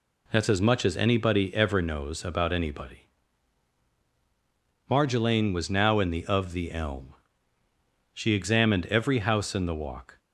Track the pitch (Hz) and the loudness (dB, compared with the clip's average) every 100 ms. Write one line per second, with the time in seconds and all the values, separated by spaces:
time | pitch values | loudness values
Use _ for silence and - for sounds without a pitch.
0 | _ _ _ 110 104 95 107 123 98 95 | _ _ _ 0 2 2 2 2 0 0
1 | 107 117 113 104 95 104 107 98 82 76 | 0 2 2 2 0 0 0 2 -2 -4
2 | 71 80 95 87 85 87 80 73 69 - | -8 -8 -6 -2 -2 -2 -4 -6 -14 -18
3 | _ _ _ _ _ _ _ _ _ _ | _ _ _ _ _ _ _ _ _ _
4 | _ _ _ _ _ _ _ _ _ 131 | _ _ _ _ _ _ _ _ _ 0
5 | 147 120 117 113 107 90 80 98 107 107 | 2 0 2 2 2 -2 -2 2 4 4
6 | 92 82 - 98 92 90 82 80 76 67 | 0 -2 0 -2 -2 -6 -6 -6 -6 -8
7 | 67 - _ _ _ _ _ _ _ _ | -14 -20 _ _ _ _ _ _ _ _
8 | _ - 117 104 90 113 113 98 - 110 | _ -4 0 0 2 4 4 2 2 0
9 | 127 127 98 107 98 101 87 80 71 65 | 0 0 0 0 -2 -4 -2 -4 -8 -10
10 | - - _ | -16 -20 _